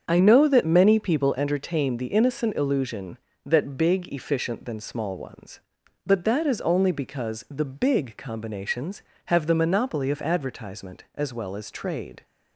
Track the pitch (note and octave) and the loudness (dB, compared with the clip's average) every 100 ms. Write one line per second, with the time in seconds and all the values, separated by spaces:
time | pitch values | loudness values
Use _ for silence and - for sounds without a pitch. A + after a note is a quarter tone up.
0 | - F3 F#3+ B3 D4+ C4+ D#3+ E3+ G3+ A3 | 2 4 8 8 8 4 6 6 6 4
1 | - D3+ C#3 - C#3+ C#3+ - E3+ C#3 A#2+ | 2 2 2 0 -2 -2 -2 -2 -2 -2
2 | B2+ G#3 B3 - A3+ - C#3+ C#3 C3 G#2+ | -2 2 2 0 -4 -2 0 0 -2 -6
3 | F#2+ F2 _ _ C#3+ D#3 B2 C3+ E3 F#3 | -8 -12 _ _ 0 2 2 -2 0 0
4 | F3+ C3+ - C3+ - A#2 - A2 - B2 | -4 -12 -4 -4 -2 -6 -6 -8 -6 -6
5 | G#2 F2+ B1+ - - - _ _ _ _ | -4 -6 -10 -14 -20 -20 _ _ _ _
6 | - F#3+ G#3+ C4 D#4+ G#3 - F3+ F#3+ C#3+ | 0 2 2 0 0 0 0 2 2 0
7 | C3+ C#3+ A2+ A2 - C#3 C#3 C3+ C4 B3 | -6 -6 -6 -6 -10 -6 -6 0 0 0
8 | B2+ - C3 A2 G#2+ G2+ G2 - D#3 - | -2 -10 -8 -6 -6 -6 -6 -6 -6 -10
9 | _ _ - F3 D3+ E3 E3 F#3+ B3+ D3+ | _ _ 0 0 2 2 2 0 0 -2
10 | C3+ D3 - F3 C3+ - G#2+ F#2 F#2+ F2+ | -2 -2 -2 -4 -4 -8 -12 -10 -12 -14
11 | - - D3 A#2 G2 G2+ - - F#3+ D3 | -16 -8 -6 -6 -6 -8 -10 -8 -6 -6
12 | D2+ - _ _ _ | -8 -14 _ _ _